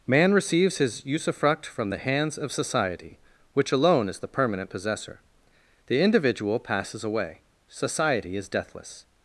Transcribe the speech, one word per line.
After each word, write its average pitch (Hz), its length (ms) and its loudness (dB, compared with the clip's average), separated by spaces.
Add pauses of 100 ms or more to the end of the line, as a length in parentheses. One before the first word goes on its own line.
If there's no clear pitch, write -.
Man 160 260 6
receives 180 440 2
his 123 240 0
usufruct 151 640 -2
from 104 260 -4
the 95 80 -4
hands 143 400 -2
of 135 140 -6
society, 92 680 -4 (340)
which 139 180 2
alone 139 360 4
is - 120 -8
the 101 80 -8
permanent 101 440 -2
possessor. 104 520 -6 (680)
The 127 140 2
individual 123 580 2
passes 107 440 -4
away, 104 360 -4 (280)
society 120 680 -2
is 98 120 -6
deathless. - 580 -8 (180)